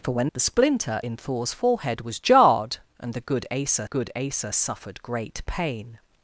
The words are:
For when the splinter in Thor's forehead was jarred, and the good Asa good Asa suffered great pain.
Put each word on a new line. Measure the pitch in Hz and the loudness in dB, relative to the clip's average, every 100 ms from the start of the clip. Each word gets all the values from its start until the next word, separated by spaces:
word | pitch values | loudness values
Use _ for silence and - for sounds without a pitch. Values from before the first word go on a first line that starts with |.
For | - | -2
when | 123 135 | 0 0
the | 120 | -2
splinter | - - 277 262 - 110 | 0 4 4 2 -2 -4
in | 120 113 | -4 -8
Thor's | - 123 120 | -4 -4 -4
forehead | - 247 240 139 113 | 0 0 2 -2 -4
was | 117 110 | -6 -4
jarred, | - 262 190 113 113 - _ _ | 6 8 8 6 0 -10 _ _
and | 123 | -8
the | 120 | -8
good | - 131 - | -2 -2 -2
Asa | 131 139 - | -4 -2 -4
good | 107 135 113 - | -2 -4 -4 -4
Asa | 139 - 104 | -6 -6 -4
suffered | - - 104 104 95 | -4 -4 -6 -10 -14
great | - 117 110 - | -6 -6 -6 -8
pain. | - - 165 117 113 117 _ _ | -6 -4 -4 -4 -10 -18 _ _